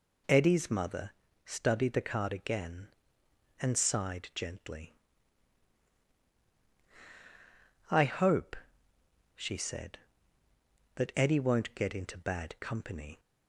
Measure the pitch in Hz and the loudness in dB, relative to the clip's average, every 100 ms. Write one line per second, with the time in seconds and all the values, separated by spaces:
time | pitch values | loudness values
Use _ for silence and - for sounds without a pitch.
0 | _ _ - 139 156 175 - 104 87 90 | _ _ 4 6 6 2 2 -2 -2 -4
1 | 95 _ _ _ - - 127 113 127 123 | -8 _ _ _ -14 -2 0 2 2 0
2 | - 110 101 98 - 110 85 87 98 _ | -2 -2 -2 -4 -4 -4 -4 -10 -14 _
3 | _ _ _ _ _ _ 131 120 - 110 | _ _ _ _ _ _ -2 0 0 0
4 | 95 90 - - 90 95 - 80 85 _ | -2 -6 -10 -8 -8 -10 -12 -12 -14 _
5 | _ _ _ _ _ _ _ _ _ _ | _ _ _ _ _ _ _ _ _ _
6 | _ _ _ _ _ _ _ _ _ - | _ _ _ _ _ _ _ _ _ -20
7 | - - - - - - _ _ - 165 | -20 -20 -20 -20 -20 -20 _ _ 2 4
8 | 135 - 190 147 - - - _ _ _ | 4 4 4 4 -2 -16 -16 _ _ _
9 | _ _ _ - - 95 - 85 82 - | _ _ _ -12 -8 -6 -6 -8 -10 -16
10 | _ _ _ _ _ _ _ _ _ - | _ _ _ _ _ _ _ _ _ -2
11 | 127 - 139 151 127 120 107 - 98 95 | 0 2 4 4 4 2 0 -2 -2 -2
12 | 90 95 95 90 80 - - 117 - 85 | -8 -6 -4 -4 -6 -10 -8 -6 -6 -10
13 | 73 76 _ _ | -10 -16 _ _